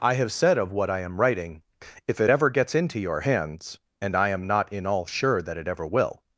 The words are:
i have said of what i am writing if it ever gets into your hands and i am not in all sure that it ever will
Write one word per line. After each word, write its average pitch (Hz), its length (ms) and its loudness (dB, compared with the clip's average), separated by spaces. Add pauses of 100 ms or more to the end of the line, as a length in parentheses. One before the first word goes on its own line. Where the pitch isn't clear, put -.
i 123 120 2
have 123 160 0
said 170 260 4
of 95 140 -2
what 98 180 0
i 95 120 -2
am 90 200 -4
writing 87 400 0 (460)
if 117 120 -2
it 110 120 6
ever 143 200 6
gets 127 260 0
into 156 260 0
your 82 200 -2
hands 80 580 -4 (220)
and 98 140 -4
i 98 140 2
am 95 180 -4
not 104 240 0
in 98 160 -6
all 95 180 0
sure 120 380 0
that 82 140 -8
it 82 100 -8
ever 87 180 -4
will 92 380 -2 (160)